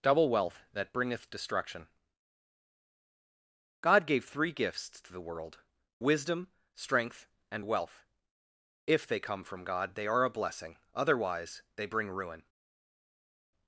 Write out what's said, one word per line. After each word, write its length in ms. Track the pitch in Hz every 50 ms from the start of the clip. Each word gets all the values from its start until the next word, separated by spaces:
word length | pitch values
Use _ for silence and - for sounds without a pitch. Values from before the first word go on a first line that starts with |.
| -
double 260 | 135 143 156 165 135
WEALTH 320 | 117 107 95 87 - - - _ -
THAT 200 | 101 98 - -
BRINGETH 360 | 123 123 123 120 117 - _
DESTRUCTION 580 | - 98 - - 110 95 87 - - 85 80 _ _ _ _ _ _ _ _ _ _ _ _ _ _ _ _ _ _ _ _ _ _ _ _ _ _ _ _ _ _ _ _ _ _ _ _ _ _ _
God 260 | - 160 190 208 170
gave 180 | 147 147 123 -
three 260 | - - 139 156 170
gifts 380 | 143 - 113 90 - - - -
to 240 | - - _ -
the 80 | 90 90
world, 400 | 85 82 85 82 80 82 - - _ _ _ _ _ _ _ _
wisdom, 480 | 113 139 156 147 135 165 170 170 185 _ _ _ _ _ _
strength 520 | - - - 135 123 117 117 - - - _ _ _ _ _
and 140 | 107 107 98
wealth. 400 | 104 110 95 85 - - - _ _ _ _ _ _ _ _ _ _ _ _ _ _ _ _ _
If 220 | - 160 156 -
they 120 | - 117 104
come 240 | - - 104 95 90
from 220 | - 98 90 90
God, 300 | 92 92 90 95 98 95
they 120 | 107 104
are 160 | 104 113 123 127
a 60 | 127
blessing, 480 | 107 113 98 82 - - 87 82 82 _ _ _ _
otherwise 680 | 120 135 156 143 120 104 90 87 85 85 - - - _ _ _
they 100 | - 104
bring 220 | 95 110 110 107 101
ruin. 340 | 92 98 95 85 82 82 _ _ _ _ _ _ _ _ _ _ _ _ _ _ _ _ _ _ _ _ _ _ _ _ _